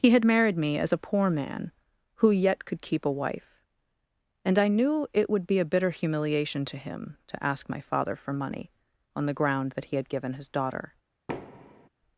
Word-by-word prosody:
He 255 Hz, -, +9 dB
had 240 Hz, -1 st, +7 dB
married 225 Hz, -3 st, +6 dB
me 150 Hz, -2 st, 0 dB
as -, -, 0 dB
a 170 Hz, -, -2 dB
poor 200 Hz, -2 st, +3 dB
man, 145 Hz, -5 st, -4 dB, 0.4 s
who 220 Hz, -1 st, +6 dB
yet 190 Hz, -1 st, +2 dB
could -, -, -7 dB
keep 155 Hz, -2 st, -3 dB
a -, -, +3 dB
wife; 140 Hz, -1 st, -6 dB, 0.8 s
and 190 Hz, +1 st, +4 dB
I 205 Hz, 0 st, +6 dB
knew 275 Hz, +8 st, +2 dB
it 210 Hz, 0 st, +3 dB
would 200 Hz, -4 st, +1 dB
be 195 Hz, 0 st, +3 dB
a 180 Hz, -, +3 dB
bitter 185 Hz, +3 st, +2 dB
humiliation 150 Hz, -3 st, -1 dB
to 140 Hz, -, -6 dB
him 145 Hz, +3 st, -11 dB
to -, -, -10 dB
ask 140 Hz, 0 st, -2 dB
my -, -, -6 dB
father -, -, -2 dB
for 140 Hz, -, -7 dB
money, 140 Hz, -1 st, -6 dB, 0.4 s
on -, -, -2 dB
the 145 Hz, -, 0 dB
ground 135 Hz, -2 st, 0 dB
that -, -, -7 dB
he 145 Hz, -, -5 dB
had 135 Hz, -1 st, -3 dB
given 130 Hz, -2 st, -4 dB
his 140 Hz, 0 st, -13 dB
daughter. 130 Hz, -2 st, -4 dB
155 Hz, 195 wpm, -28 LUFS, 140-200 Hz, 0.8 s, He